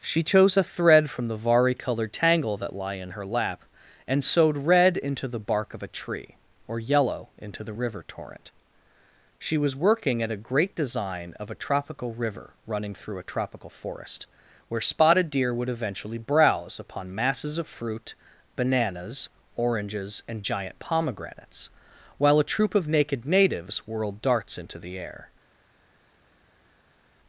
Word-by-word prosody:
She 165 - +1
chose 190 +3 +6
a 195 - +7
thread 160 -4 +6
from 120 -1 -4
the 110 -1 -4
vari 120 +3 +4
coloured 115 -4 -3
tangle 165 -10 +3
that 100 - -7
lie 100 0 -5
in 95 -2 -9
her 100 +1 -8
lap, 120 +5 -2 0.4
and 135 +1 +1
sewed 155 +1 +5
red 180 +5 +6
into 140 -4 -3
the 120 -3 -6
bark 105 0 -2
of - - -10
a - - -8
tree, - - -8 0.3
or 115 +1 -4
yellow 140 +3 +1
into 105 +1 -10
the 110 - -8
river 115 -1 -5
torrent. - - -14 0.9
She 155 - 0
was 145 -2 0
working 150 - +2
at 115 0 -1
a - - -2
great 135 - 0
design 100 - -3
of 105 +1 -9
a 110 - -7
tropical 140 -4 -3
river 115 -3 -6
running 105 -2 -5
through 100 0 -9
a 90 - -10
tropical - - -6
forest, - - -8 0.4
where 115 0 -3
spotted 165 +6 +5
deer 130 -3 +1
would 125 +1 -2
eventually 115 -1 -5
browse 145 +7 +3
upon 95 0 -10
masses 135 +7 0
of 170 - -3
fruit, 115 -1 -8 0.4
bananas, 120 -3 -1 0.3
oranges, 105 -4 -2
and 110 -3 -7
giant 100 -1 -3
pomegranates, 160 - -4 0.5
while 145 +1 +6
a 150 - +5
troop 215 +3 +1
of 190 -7 +2
naked 145 -5 +1
natives 170 - +3
whirled 110 -2 -4
darts 125 -2 0
into - - -8
the 90 +2 -10
air. 90 - -11
120 Hz, 155 wpm, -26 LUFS, 105-150 Hz, 0.9 s, a